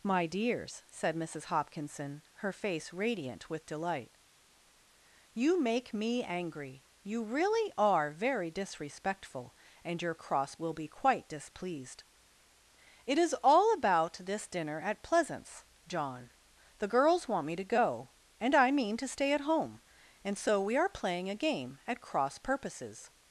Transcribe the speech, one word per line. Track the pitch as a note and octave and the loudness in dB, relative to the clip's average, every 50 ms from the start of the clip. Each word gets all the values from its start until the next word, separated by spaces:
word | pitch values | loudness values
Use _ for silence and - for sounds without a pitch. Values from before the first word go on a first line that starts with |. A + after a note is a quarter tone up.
| - | 0
"My | G3+ F#3+ F3+ E3+ | 2 2 2 2
dears," | D#3+ E3+ G3 A3 B3 G#3 B2+ E2 - - - - - | 0 -2 0 0 0 0 0 -4 -8 -12 -16 -16 -18
said | - - - F3 D#3 | -10 -4 -2 -2 -2
Missus | E3 D#3+ D#3+ - D#3 - | -2 -6 -6 -8 -10 -6
Hopkinson, | - F3 D#3 D3 - - E3 D3 D3 - - C#3+ C#3 C#3+ D3 _ _ _ | -2 0 0 -2 -2 -8 -10 -10 -8 -8 -10 -10 -10 -10 -12 _ _ _
her | - - G3 | -6 -6 -6
face | F3+ - - G#3 F3 D#3 - - | -6 -4 -4 -4 -4 -4 -6 -10
radiant | E3+ F3+ G#3 A#3 A#3+ F#3+ C#3 B2+ A2+ - - - | -8 -4 -2 -2 -2 -2 -6 -8 -8 -10 -10 -10
with | D#3+ D#3 - | -10 -10 -8
delight, | - D#3 D3+ E3 F3 E3+ C#3 A2+ - _ _ _ _ _ _ _ _ _ _ _ _ _ _ _ _ _ _ _ - - - - _ | -10 -8 -6 -4 -2 -4 -4 -6 -10 _ _ _ _ _ _ _ _ _ _ _ _ _ _ _ _ _ _ _ -20 -20 -20 -20 _
"you | _ A3 B3 D#4 F#4 F4+ | _ 0 2 2 4 4
make | C4+ A#3 A3+ B3+ B3 - - | 2 2 0 0 -2 -4 -6
me | G3+ G#3+ A#3 A#3+ B3 - | -4 -2 0 -2 -2 -2
angry; | - F3 F3+ F3 E3 D3 D#3 C#3+ C3 C3 C3+ _ _ _ _ _ | -4 -4 -4 -4 -6 -8 -8 -12 -12 -14 -18 _ _ _ _ _
you | G3 A3 A#3+ A3+ | -6 -6 -4 -4
really | G#3 A#3+ D4 F4 G#4 A4 A4+ A4 F#4+ - | -4 -2 0 0 2 2 0 -2 -2 0
are | - G#3 G#3 F#3+ D#3+ D3 D3 | 2 4 4 4 4 2 0
very | D3+ D#3+ G#3+ C4 C#4 A3 F3 E3 | -2 -2 -2 0 0 0 -2 -4
disrespectful, | D#3+ F#3+ G3 F#3+ - - D#3 C#3+ - - - F#3+ F#3+ - - - - C3 B2 A#2 - - - - - - - | -4 -6 -6 -6 -8 -10 -10 -10 -10 -4 -4 -4 -4 -4 -10 -12 -10 -10 -12 -12 -18 -20 -20 -20 -20 -12 -6
and | E3 F3 E3 | -6 -4 -2
your | F3 E3+ D#3+ | -2 -4 -4
cross | - - - E3+ C#3 C3+ - - | -6 -4 -2 0 0 0 -2 -6
will | - D#3+ E3 | -6 -6 -4
be | D#3+ E3 D#3 D3+ | -4 -6 -8 -10
quite | - - - C4+ A#3+ D#3 - _ | -10 0 2 2 2 2 -2 _
displeased. | D#3 D3 - - _ - F#3 F#3 E3+ C#3 B2+ B2+ - - - _ _ _ _ _ _ _ _ _ _ _ _ _ _ _ - - - - - | -12 -12 -12 -14 _ -10 -8 -6 -6 -8 -10 -12 -16 -18 -20 _ _ _ _ _ _ _ _ _ _ _ _ _ _ _ -20 -20 -20 -12 -4
It | - C#4+ D#4 | 0 2 4
is | F4 D#4+ D4 - - | 4 2 2 4 6
all | B3+ D4 F4 G4+ A4+ A4 | 8 8 10 8 6 4
about | D#4+ B3 G#3 F3+ E3 D#3+ F3 - | 4 4 4 6 4 4 2 -2
this | - F3+ F#3+ G3+ G#3+ - - | -10 -6 -4 -4 -4 -6 -6
dinner | - F3+ D#3+ D3+ D3+ E3 | -4 -4 -2 -2 -4 -4
at | F3+ G3+ G#3+ - | -4 -4 -4 -6
Pleasance, | - - E4 E4+ D#4+ - D3 - - - - - - - - _ _ | -2 2 4 4 4 2 -4 -8 -8 -14 -18 -20 -20 -20 -20 _ _
John. | - F3+ E3 D3 C3+ B2+ B2 A#2+ A#2+ - _ _ _ _ _ - - - - | -6 -4 -2 -2 -2 -4 -10 -14 -16 -20 _ _ _ _ _ -20 -20 -8 -6
The | G#3+ G3 | -4 2
girls | A3 B3 C#4 D#4 F4 F4 - - | 4 6 6 6 6 4 2 0
want | G#3+ F3 C#3+ | 0 0 0
me | D3+ E3+ | -2 -4
to | E3+ G3 | -4 -2
go, | F#3+ A#3 A#3 A#3 E3+ B2 A2+ C3 - _ _ _ _ _ _ | 0 4 4 4 4 2 -2 -8 -12 _ _ _ _ _ _
and | G#3 B3+ D4+ | 0 4 6
I | D4 B3+ B3+ | 6 6 6
mean | C#4+ C#4+ B3 G3+ G#3+ | 4 2 2 0 -2
to | A3+ C#4 | -4 -4
stay | B3+ - - C#4 C#4 | -8 -2 -2 0 2
at | C#4+ D4 C#4 D4 | 2 0 2 2
home, | D#4+ D#4 F#3+ A#2 G#2+ A2 _ - - - - - - - - | 2 2 2 -2 -6 -14 _ -20 -20 -20 -20 -20 -20 -8 -4
and | G3 G3+ - | -4 -4 -2
so | - - G#3+ G3 | 2 2 2 4
we | G3 G#3 A#3 | 2 2 2
are | C#4 E4+ G4 | 2 2 2
playing | - - - F#3+ F3 F3 F#3 F#3+ | 0 -2 -2 -2 -2 0 -2 -4
a | G3+ | -4
game | G#3+ D#4 D#4 C4 D#3+ B2+ B2 C#3 - - - | -2 0 0 0 -2 -4 -8 -10 -12 -8 -8
at | A#3+ - | -8 -8
cross | - - - D#3+ C3+ C#3 - - | -8 -2 0 0 0 0 -2 -8
purposes." | - - C4+ C4+ - F#3 - - C3 A2 G2+ - - - - _ _ _ | -2 -2 -2 -2 -2 -10 -10 -8 -12 -12 -12 -14 -18 -20 -20 _ _ _